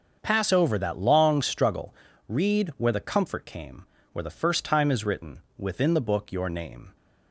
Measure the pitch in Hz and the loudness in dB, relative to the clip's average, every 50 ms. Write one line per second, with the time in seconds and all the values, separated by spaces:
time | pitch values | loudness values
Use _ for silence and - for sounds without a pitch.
0 | _ _ _ _ - - 214 220 208 - 190 180 175 139 110 98 92 87 80 - | _ _ _ _ -2 0 0 0 2 4 4 4 4 4 2 0 -2 -4 -4 -2
1 | 95 117 143 156 156 156 151 147 131 - - - 135 113 90 85 - - _ - | 4 4 6 6 6 4 4 2 -2 -4 0 2 0 0 2 -2 -8 -10 _ -20
2 | - - _ _ _ - 107 135 190 208 208 208 208 170 - - 120 120 110 104 | -20 -20 _ _ _ -4 -2 0 0 2 2 0 0 -2 -4 -2 0 0 0 0
3 | - - - 202 190 - - 87 _ - - 85 78 67 65 - 95 _ _ _ | -4 -2 0 0 0 0 -4 -10 _ -10 -12 -12 -12 -12 -16 -18 -20 _ _ _
4 | _ _ _ - 82 80 - - - 170 165 - - - 156 151 147 147 135 107 | _ _ _ -6 -6 -6 -6 -2 -2 -2 -2 -2 -2 0 0 2 2 2 0 0
5 | 104 104 95 - 82 78 65 - _ _ _ - 98 95 92 - 131 160 170 156 | 0 -2 -4 -4 -6 -14 -14 -16 _ _ _ -6 -6 -6 -2 0 0 2 2 0
6 | 120 107 104 104 - - 95 90 92 90 85 85 85 67 57 58 53 - - _ | 2 0 -2 -2 -2 -4 -4 -4 -4 -2 -4 -6 -8 -8 -12 -16 -18 -20 -20 _
7 | _ _ _ _ _ _ | _ _ _ _ _ _